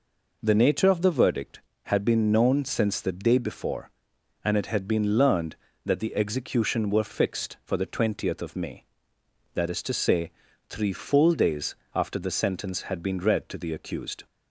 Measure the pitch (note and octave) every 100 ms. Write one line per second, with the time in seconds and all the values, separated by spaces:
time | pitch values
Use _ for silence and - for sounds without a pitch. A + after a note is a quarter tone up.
0 | _ _ _ _ G#2+ G#2+ B2+ C#3+ G3 F3
1 | F3+ C#3+ F#2+ C#2+ C#2 - _ _ - G#2
2 | G#2 A2+ G#2+ A2 A#2+ C#3 C#3 - G2+ -
3 | F#2+ F2+ A2 B2+ A2+ - D#2+ B1 - _
4 | _ _ _ _ G#2 G#2 G2 G#2+ G2 A2
5 | G#2 G#2+ C#3 F#2 E2 - _ _ - F#2
6 | A2 - G#2 A#2 B2+ A#2+ A2 A#2 G#2 G#2
7 | G#2+ - C3 - - - _ F#2 F#2 -
8 | A2+ G#2 F#2+ E2 E2 F#2 E2 B1+ _ _
9 | _ _ _ _ _ - E2+ F2 - -
10 | - F2+ E2+ _ _ _ _ - G#2 F#2
11 | - C#3+ D#3+ D3 F2+ D2+ - - _ F#2
12 | F2+ G2+ F2+ - G#2 F#2 F#2+ F#2 - F2+
13 | F#2+ F#2+ F#2+ F#2 - E2+ E2 D#2 - D#2
14 | A#1+ - - _ _